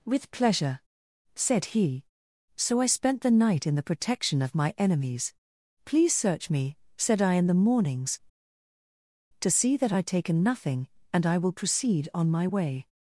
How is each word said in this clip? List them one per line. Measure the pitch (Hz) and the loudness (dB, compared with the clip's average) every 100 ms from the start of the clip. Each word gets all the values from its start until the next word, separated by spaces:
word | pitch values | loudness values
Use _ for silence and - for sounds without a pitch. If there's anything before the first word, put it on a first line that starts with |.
"With | - 269 - | -4 -6 -6
pleasure," | - 240 185 143 131 _ _ _ _ _ | -2 0 2 -2 -4 _ _ _ _ _
said | - - 247 | -6 0 0
he. | - 226 175 131 _ _ _ _ _ | 0 0 0 0 _ _ _ _ _
So | - - 240 | -6 -2 0
I | 254 | 0
spent | - 262 262 | 2 0 0
the | 254 | 4
night | 226 226 160 160 | 4 4 2 0
in | |
the | 147 | -2
protection | - 170 - 247 - 143 | -2 -4 -2 -4 -2 0
of | 131 | 0
my | 160 151 - | 0 -2 0
enemies. | 202 160 131 123 - _ _ _ _ _ | 0 0 -2 -6 -8 _ _ _ _ _
"Please | - 302 339 | -2 2 2
search | - 208 160 - | 2 0 -2 -2
me," | 147 135 - - - | -2 -2 -8 -20 -8
said | - 208 | -2 2
I | 196 | 4
in | 180 180 | 4 4
the | |
mornings, | 180 214 247 156 127 131 - - _ _ _ _ _ _ _ _ _ _ _ | 4 4 2 0 -2 -6 -8 -14 _ _ _ _ _ _ _ _ _ _ _
"to | 190 | -2
see | - 247 277 | 0 0 0
that | 240 | 0
I | 190 | 0
taken | 180 180 - 165 | 0 -2 0 0
nothing, | 196 254 147 127 131 - - | 0 -2 -4 -4 -6 -16 -4
and | 180 | 0
I | 165 175 | 0 0
will | 180 | -2
proceed | 175 190 - 254 170 151 | -2 -4 -2 0 -2 -2
on | 175 165 | -2 0
my | 165 | 0
way." | 180 202 160 131 - _ | -2 -2 -4 -6 -12 _